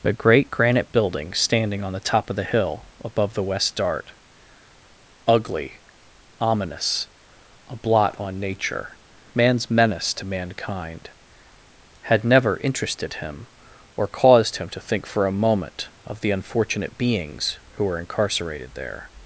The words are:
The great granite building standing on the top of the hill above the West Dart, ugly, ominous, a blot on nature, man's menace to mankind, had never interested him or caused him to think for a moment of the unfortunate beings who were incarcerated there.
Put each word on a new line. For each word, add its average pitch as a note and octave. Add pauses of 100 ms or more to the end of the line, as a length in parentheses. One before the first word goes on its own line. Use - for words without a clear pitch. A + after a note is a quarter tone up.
The G#2+
great A#2
granite A#2+
building F2
standing G#2
on F#2+
the F#2+
top -
of G2+
the G2
hill F2+ (240)
above G#2+
the G#2
West F#2+
Dart, F2+ (1120)
ugly, A2 (640)
ominous, G2+ (680)
a A#2+
blot A2
on F#2+
nature, F#2+ (460)
man's A#2+
menace A2+
to F#2+
mankind, F2+ (960)
had A2
never A#2+
interested -
him D#2 (500)
or G#2
caused B2
him G2
to -
think -
for G2+
a F#2+
moment G2+ (180)
of -
the G#2
unfortunate G2
beings F#2+ (220)
who G#2
were F2
incarcerated E2
there. A#1+ (160)